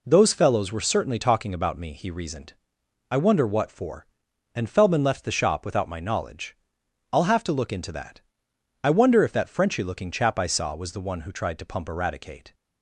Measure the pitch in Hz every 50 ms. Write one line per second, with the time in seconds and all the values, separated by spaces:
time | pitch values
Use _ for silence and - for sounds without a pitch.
0 | _ 123 143 185 220 202 - - 175 143 120 107 101 95 110 107 - - - 208
1 | - 139 123 107 - 127 117 110 - 107 90 85 90 87 76 80 87 80 71 -
2 | - 92 82 87 85 78 80 73 73 - _ _ _ _ _ _ _ _ _ _
3 | _ _ 127 135 156 214 220 165 131 104 101 107 101 - _ - 95 78 64 -
4 | _ _ _ _ _ _ _ _ _ _ _ 120 117 - - 208 214 202 170 151
5 | 139 139 131 - _ 120 - - 123 98 78 76 - 104 - 107 90 - 85 82
6 | 82 104 113 92 - 57 53 - - - _ _ _ _ _ _ _ _ _ _
7 | _ _ - 143 170 175 233 220 - - 156 131 117 - 107 92 82 - 80 73
8 | 69 - - - _ _ _ _ _ _ _ _ _ _ _ _ - 139 156 202
9 | 247 262 233 220 160 113 - 117 95 - - - 185 202 - - 101 90 90 -
10 | 98 87 - - 120 113 - - 90 85 - - 85 76 76 80 92 87 - 101
11 | 92 95 92 87 73 101 92 - 104 87 85 - 85 - - 98 80 - 82 85
12 | 90 85 73 67 - - 69 - _ - _ _ _ _ _ _